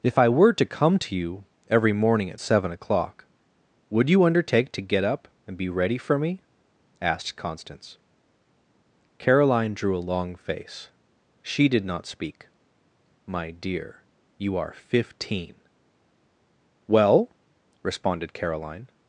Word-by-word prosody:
"If 125 +1 0
I 125 -3 +8
were 195 - +7
to - - +2
come 160 +6 +3
to 100 - -5
you 90 +2 -6 0.2
every 110 -1 +4
morning 110 -2 +2
at - - -14
seven 100 -5 +1
o'clock, 85 - -3 0.6
would 115 +5 +2
you 185 +1 +7
undertake 160 -8 +3
to - - -6
get 95 - 0
up - - -2 0.2
and 95 -1 -12
be 95 - -4
ready 90 +6 -1
for 145 +3 0
me?" 170 +6 -3 0.6
asked - - -2
Constance. - - -11 1.2
Caroline 130 -5 +4
drew 100 -2 -1
a - - -3
long 90 0 -4
face. - - -9 0.5
She 145 0 +3
did 120 -6 +1
not 85 -4 -6
speak. - - -10 0.8
"My 85 -3 -6
dear, 90 +2 -8 0.3
you 100 -1 -3
are 90 - -4
fifteen." 105 -6 -4 1.3
"Well?" 105 -1 +6 0.5
responded - - -4
Caroline. 80 +7 -7
105 Hz, 130 wpm, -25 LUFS, 90-125 Hz, 1.3 s, I